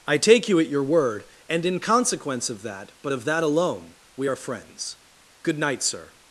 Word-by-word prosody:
"I 150 - +4
take 225 +6 +6
you 180 -4 +5
at 160 - +1
your 140 -1 0
word, 135 -9 +1 0.2
and 165 +2 -1
in 180 0 0
consequence 185 - +1
of 115 -5 -10
that, 100 -3 -12
but 145 -2 -4
of 135 -2 -4
that 155 +2 0
alone, 150 - -1 0.2
we 135 +1 -2
are 130 - -1
friends. - - -9 0.5
Good 165 -3 -2
night, 145 -7 -1
Sir." - - -2
150 Hz, 200 wpm, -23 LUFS, 125-170 Hz, 0.5 s, take